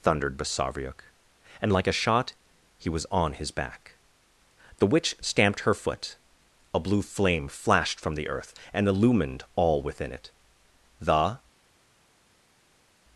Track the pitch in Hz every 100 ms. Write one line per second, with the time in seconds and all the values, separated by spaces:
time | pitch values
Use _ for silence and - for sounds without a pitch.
0 | - 76 71 67 76 - 67 69 65 -
1 | - _ _ _ - - 110 92 95 -
2 | - 117 131 - _ _ _ _ 90 80
3 | - 95 80 71 76 - 67 - - _
4 | _ _ _ _ _ _ - - - 156
5 | - - - - 101 - - 101 - 65
6 | - - _ _ _ _ _ 90 87 104
7 | 92 - 95 82 69 - - 95 78 -
8 | 90 76 - 65 - - - - 101 98
9 | 120 117 71 65 - - 85 73 69 -
10 | 67 62 - _ _ _ _ _ _ _
11 | 80 78 82 127 _ _ _ _ _ _
12 | _ _ _ _ _ _ _ _ _ _
13 | _